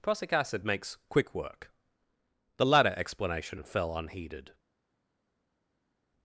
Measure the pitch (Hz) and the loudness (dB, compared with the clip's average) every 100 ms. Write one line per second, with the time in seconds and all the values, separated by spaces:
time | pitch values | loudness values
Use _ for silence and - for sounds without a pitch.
0 | - 208 175 160 135 104 104 98 - - | 0 -2 2 2 2 -2 0 -2 -4 -14
1 | _ 147 - 92 69 - - _ _ _ | _ 2 2 -4 -6 -10 -20 _ _ _
2 | _ _ _ _ _ - 131 147 113 92 | _ _ _ _ _ 0 6 6 6 0
3 | 87 - 92 82 - 95 - 104 85 82 | -6 -4 -2 -2 -6 -12 -4 -2 0 -4
4 | 80 95 78 71 - _ _ _ _ _ | -6 -8 -10 -12 -14 _ _ _ _ _
5 | _ _ _ _ _ _ _ _ _ _ | _ _ _ _ _ _ _ _ _ _
6 | _ _ | _ _